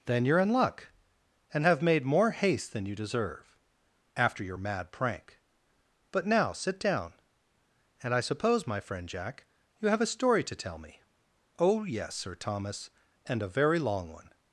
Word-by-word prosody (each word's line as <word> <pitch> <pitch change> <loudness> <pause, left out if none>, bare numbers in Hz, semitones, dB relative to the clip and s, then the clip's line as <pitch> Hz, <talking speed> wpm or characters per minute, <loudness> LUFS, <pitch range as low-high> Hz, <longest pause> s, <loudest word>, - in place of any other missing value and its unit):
"Then 120 0 +2
you're 155 +7 +6
in 190 +3 +4
luck, 255 +1 +2 0.7
and 150 -1 0
have 175 -1 +6
made 165 -5 +4
more 195 +12 +5
haste 195 -3 0
than 105 -4 -5
you 100 +1 -6
deserve, 105 -1 -5 0.6
after - - +2
your 95 -2 -8
mad 95 0 -6
prank; - - -5 0.7
but 195 +1 -1
now 220 -2 +4
sit 190 0 -4
down, 170 - -1 0.9
and 125 0 -1
I 125 - +4
suppose, 220 - +1
my 100 -1 -3
friend 90 -3 -9
Jack, - - -9 0.4
you 215 - +2
have 220 +2 +3
a 230 - +3
story 225 - +3
to - - -6
tell 80 -4 -9
me." 80 - -19 0.6
"Oh, 205 +5 +4
yes, 110 - -6
Sir - - -6
Thomas, 100 -1 -6 0.4
and 115 -4 -2
a 100 - -4
very 150 - +3
long 100 - -3
one." 85 - -20
140 Hz, 175 wpm, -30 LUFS, -, 0.9 s, you're